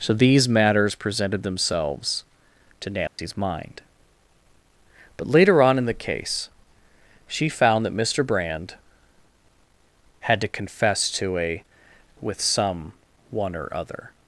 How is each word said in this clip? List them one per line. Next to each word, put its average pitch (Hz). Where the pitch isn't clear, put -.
So -
these 127
matters 107
presented 101
themselves 85
to -
Nancy's 87
mind. 95
But -
later 170
on 131
in 127
the 113
case -
she -
found 110
that 98
Mister 113
Brand 85
had 110
to 110
confess -
to 92
a" 85
"with 107
some 95
one 98
or 78
other. -